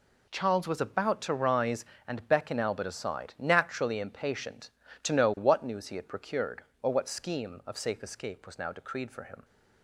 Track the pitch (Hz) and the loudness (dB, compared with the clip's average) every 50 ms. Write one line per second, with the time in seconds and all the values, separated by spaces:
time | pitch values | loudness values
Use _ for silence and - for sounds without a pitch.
0 | _ _ _ _ _ _ - - 190 190 185 185 170 165 160 - 135 107 - 185 | _ _ _ _ _ _ -6 0 2 4 4 4 2 0 -2 -2 -2 0 0 0
1 | 196 220 202 - - - 147 131 131 131 127 123 117 117 120 117 - - - - | 2 2 0 0 0 -2 0 2 4 4 4 4 4 2 0 -4 -6 -16 -20 -18
2 | _ - 123 113 107 - 156 151 151 - 156 120 113 107 101 98 95 92 87 - | _ -8 -8 -8 4 4 4 4 4 -2 -2 0 0 0 0 -2 -4 -6 -6 -4
3 | - 104 78 64 62 - - - 123 151 170 175 165 - - - 139 117 113 107 | -4 -4 -4 -4 -8 -12 -12 -6 2 6 6 6 6 2 -4 -2 -2 -2 0 -4
4 | 101 98 - - - 143 131 - - - - - - - _ _ _ - - - | -4 -8 -8 -4 -4 -4 -4 -4 -6 -10 -10 -12 -18 -20 _ _ _ -20 -20 -10
5 | - - 156 139 123 107 104 101 101 127 160 - 151 127 107 101 98 - 98 90 | -4 2 4 6 6 6 4 6 6 6 6 6 2 -6 -6 -6 -8 -8 -8 -8
6 | 87 - - - - - - 139 107 73 60 - - _ _ _ - 131 127 131 | -8 -8 -10 -10 -8 -6 -4 -2 -2 -4 -6 -12 -16 _ _ _ -2 2 2 2
7 | - - - - - 175 170 143 113 95 87 90 - - - - - 120 104 - | 0 0 -8 -8 -6 -4 -4 -4 -4 -6 -10 -12 -12 -12 -10 -4 -4 -4 -4 -4
8 | - - - - - 110 90 - - 95 - - 90 85 90 - _ - - 131 | -8 -14 -12 -10 -8 -10 -10 -10 -14 -18 -10 -6 -6 -6 -6 -8 _ -8 -8 -8
9 | 127 110 - - - - - - - _ _ _ _ _ _ _ | -8 -8 -10 -14 -14 -14 -16 -18 -18 _ _ _ _ _ _ _